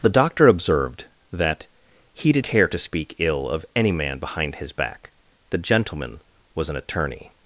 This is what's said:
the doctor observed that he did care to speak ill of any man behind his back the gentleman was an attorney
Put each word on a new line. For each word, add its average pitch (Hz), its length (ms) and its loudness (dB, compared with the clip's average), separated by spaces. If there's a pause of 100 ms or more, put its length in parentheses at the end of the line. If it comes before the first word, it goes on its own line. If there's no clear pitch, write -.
the 113 80 4
doctor 139 380 6
observed 78 580 2 (260)
that 82 360 -2 (460)
he - 180 0
did 143 140 0
care 107 260 2
to - 100 -4
speak - 420 -6
ill 73 300 0
of 80 160 -4 (100)
any 110 160 4
man 73 280 -2
behind 73 360 -4
his - 160 -12
back - 400 -6 (400)
the 95 60 -2
gentleman 82 640 -2 (340)
was 78 140 -2
an 73 80 -6
attorney 69 560 -6 (120)